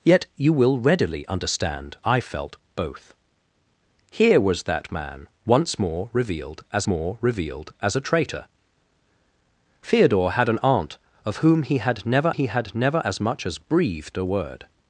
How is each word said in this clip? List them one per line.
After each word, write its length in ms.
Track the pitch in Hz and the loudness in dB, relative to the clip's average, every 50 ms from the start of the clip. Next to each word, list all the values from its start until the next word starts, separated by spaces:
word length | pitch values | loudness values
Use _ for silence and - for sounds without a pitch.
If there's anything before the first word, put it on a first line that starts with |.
| _ | _
Yet 220 | 165 180 180 - _ _ | 6 4 4 4 _ _
you 160 | - 135 151 160 | 0 2 2 4
will 260 | 139 120 127 139 123 | 4 4 4 2 2
readily 480 | 113 139 185 185 101 82 78 73 71 | 2 2 2 2 0 -2 -2 -8 -6
understand 680 | - 95 90 82 80 - - - 82 73 69 69 71 - _ - | -4 -4 -4 -2 -4 -4 -2 -4 -4 -4 -6 -10 -14 -16 _ 0
I 160 | 110 123 127 | 0 0 0
felt 360 | - - - 73 73 73 - _ _ _ _ | 0 -4 -8 -8 -8 -8 -12 _ _ _ _
both. 380 | - 87 73 65 - _ _ _ _ _ _ _ _ _ _ _ _ _ _ _ _ _ _ _ _ _ _ | -6 -6 -6 -6 -12 _ _ _ _ _ _ _ _ _ _ _ _ _ _ _ _ _ _ _ _ _ _
Here 320 | - - 220 233 202 143 | 0 4 4 6 6 6
was 220 | 98 95 90 85 | 4 4 0 0
that 280 | - - 85 76 - - | -2 -4 -4 -4 -4 -8
man, 340 | 92 82 73 69 69 69 71 _ _ _ _ | -8 -8 -8 -8 -12 -14 -18 _ _ _ _
once 340 | 104 117 139 170 165 - - | 4 4 4 4 0 -4 -4
more 300 | 101 85 80 85 98 117 | -4 -2 -2 -6 -8 -4
revealed 500 | - 120 123 104 87 76 69 71 78 - - _ | -4 -4 -2 -2 -4 -6 -6 -10 -12 -16 -12 _
as 140 | - 104 - | -4 -2 0
more 300 | 107 92 80 80 87 104 - | 0 -2 0 -2 -4 -4 -2
revealed 500 | - 120 120 101 80 73 67 73 78 - - _ | -2 -2 0 0 -6 -6 -6 -10 -12 -16 -12 _
as 140 | - 101 - | -4 -2 -2
a 60 | 131 | -2
traitor. 440 | 131 - - 165 156 - - 71 - _ _ _ _ _ _ _ _ _ _ _ _ _ _ _ _ _ _ _ _ _ _ _ _ _ _ _ | -2 0 0 0 0 -2 -6 -12 -12 _ _ _ _ _ _ _ _ _ _ _ _ _ _ _ _ _ _ _ _ _ _ _ _ _ _ _
Theodore 500 | - - 226 240 190 143 107 95 90 90 | -2 2 4 6 6 6 6 4 2 2
had 180 | 101 117 123 117 | 2 0 2 2
an 100 | 113 110 | 0 2
aunt 360 | - 131 135 101 80 73 - _ _ _ _ _ _ | 2 2 2 2 0 -6 -12 _ _ _ _ _ _
of 120 | 110 - | -8 -4
whom 240 | - 160 160 165 160 | 2 2 4 4 4
he 160 | 139 117 143 | 2 -2 -2
had 280 | 127 104 127 117 104 - | 0 0 -2 -2 -2 -2
never 280 | 113 123 139 151 165 | 0 0 2 2 0
he 160 | - - 135 | 0 0 -4
had 280 | 113 - 123 117 - - | -2 -2 -4 -4 -4 -4
never 280 | 113 123 139 151 165 - | -2 0 0 0 0 -2
as 160 | 104 95 - | -2 -4 -2
much 240 | 104 110 139 - - | -2 -2 -2 -4 -6
as 140 | 92 80 - | -8 -8 -8
breathed 580 | _ _ 147 175 175 110 85 78 76 - - | _ _ 0 2 2 0 -2 -6 -10 -8 -6
a 80 | 92 92 | -4 -2
word. 400 | 92 98 101 85 69 62 58 - _ _ _ _ | -2 -2 -2 -2 -4 -10 -14 -18 _ _ _ _